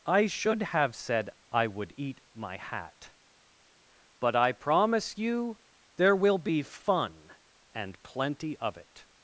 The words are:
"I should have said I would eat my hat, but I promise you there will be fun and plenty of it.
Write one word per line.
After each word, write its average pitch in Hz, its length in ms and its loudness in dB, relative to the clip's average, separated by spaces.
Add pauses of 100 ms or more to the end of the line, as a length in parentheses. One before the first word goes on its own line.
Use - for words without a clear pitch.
"I 196 200 4
should 220 380 -2
have 143 320 0
said 110 340 -2 (220)
I 117 140 4
would 101 320 -6
eat 139 240 -8 (100)
my 101 240 -10
hat, - 540 -12 (1080)
but 120 160 0
I 123 180 4
promise 202 680 0
you 233 400 -4 (380)
there 196 200 6
will 196 220 4
be 156 240 0
fun 127 720 -2 (400)
and 98 280 -8
plenty 143 540 -4
of 104 220 -6
it. - 260 -20 (200)